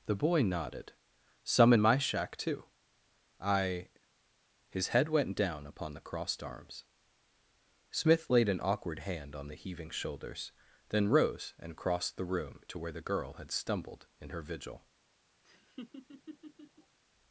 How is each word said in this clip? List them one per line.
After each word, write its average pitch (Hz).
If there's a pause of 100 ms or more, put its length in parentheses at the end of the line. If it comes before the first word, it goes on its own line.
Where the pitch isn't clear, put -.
The 104
boy 156
nodded. 85 (500)
"Some 120
in 113
my 117
shack -
too. - (760)
I" 95 (840)
His -
head 135
went 147
down 80
upon 76
the 73
crossed -
arms. - (1040)
Smith -
laid 120
an 95
awkward 87
hand 80
on 73
the 73
heaving 82
shoulders, - (380)
then 107
rose 113
and -
crossed -
the 92
room 85
to -
where 82
the 80
girl 78
had 76
stumbled - (120)
in 73
her 82
vigil. 73 (2500)